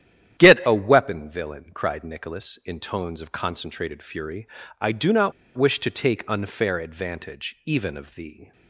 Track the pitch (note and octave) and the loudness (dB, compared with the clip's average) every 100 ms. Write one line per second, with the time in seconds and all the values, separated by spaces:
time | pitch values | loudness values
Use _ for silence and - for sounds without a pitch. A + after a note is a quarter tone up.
0 | _ _ _ _ F3 E3+ B2 G#2+ G2 C3+ | _ _ _ _ 10 10 6 2 6 6
1 | - E2 D2+ E2 D#2 D2 - - F2 D2+ | 6 -8 -8 -8 -8 -10 -16 -4 -4 -4
2 | D#2+ D#2 E2 F2 - - - E2 - G2+ | -10 -10 -10 -10 -10 -12 -10 -10 -6 -6
3 | F2 D#2+ D#2+ - F#2 E2+ E2 - E2 C#2+ | -4 -8 -10 -6 -4 -4 -10 -8 -8 -8
4 | - E2 D#2 F2 A2+ - - - A2 A2 | -12 -10 -8 -10 -14 -20 -20 -4 -4 0
5 | D#3+ A3 G3+ - _ B2+ C#3 - - - | 0 2 0 -6 _ 0 0 0 -4 0
6 | C3 A2+ - G#2 G2+ - G#2 F2+ D#2+ D#2+ | -2 -2 -4 -4 -4 -2 -2 -2 -6 -8
7 | F#2 E2+ - C#2+ - - - D3 G2 C#2+ | -8 -8 -12 -14 -14 -12 -4 -4 -4 -8
8 | C#2 - D#2+ D#2 - _ | -14 -14 -14 -16 -20 _